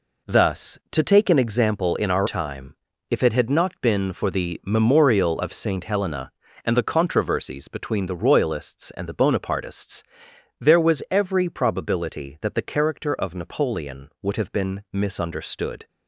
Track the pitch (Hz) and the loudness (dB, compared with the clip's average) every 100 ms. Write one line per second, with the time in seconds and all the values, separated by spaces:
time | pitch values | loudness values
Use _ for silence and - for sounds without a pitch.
0 | _ _ - 107 87 76 - - _ - | _ _ 2 4 4 2 -6 -6 _ -2
1 | 147 202 208 151 117 104 110 104 90 85 | 6 4 6 2 4 2 2 2 0 0
2 | 98 92 101 95 76 67 67 - _ _ | 0 2 0 -2 -6 -8 -14 -20 _ _
3 | _ 117 123 117 113 147 185 _ 120 101 | _ 0 2 2 0 0 -2 _ 0 2
4 | 95 92 101 92 87 87 - 107 110 147 | -2 -2 -2 0 -2 -6 -2 2 4 4
5 | 143 104 87 82 90 - 107 95 - 104 | 4 4 2 0 -2 -4 -4 -4 -4 -4
6 | 95 71 65 _ _ - - 120 113 165 | -2 -6 -10 _ _ -8 0 0 0 0
7 | 175 113 85 76 - 67 - - - 107 | 2 0 0 -2 -2 -8 -10 -10 -4 -4
8 | 92 87 113 139 82 76 - - - - | -2 -2 2 4 2 -2 -6 -8 -8 -6
9 | 87 78 139 120 - 76 60 - - - | -10 0 2 2 -2 -4 -4 -8 -6 -6
10 | _ _ - - _ _ 123 170 160 156 | _ _ -20 -20 _ _ 4 6 4 0
11 | - 196 185 185 180 - 123 92 82 90 | 0 0 0 0 -2 0 0 0 -2 -2
12 | 82 78 69 76 104 117 - 147 151 151 | -2 -6 -10 -6 -4 -4 -2 0 0 -2
13 | 151 - 95 90 82 - 135 98 71 67 | -4 -2 -4 -4 -8 -2 -2 -2 -6 -10
14 | 71 _ 98 101 98 104 95 95 - 98 | -16 _ -4 -2 -2 -2 -2 -4 -6 -2
15 | 101 - 85 80 - - 80 60 - _ | -2 -2 -4 -4 -8 -6 -6 -6 -16 _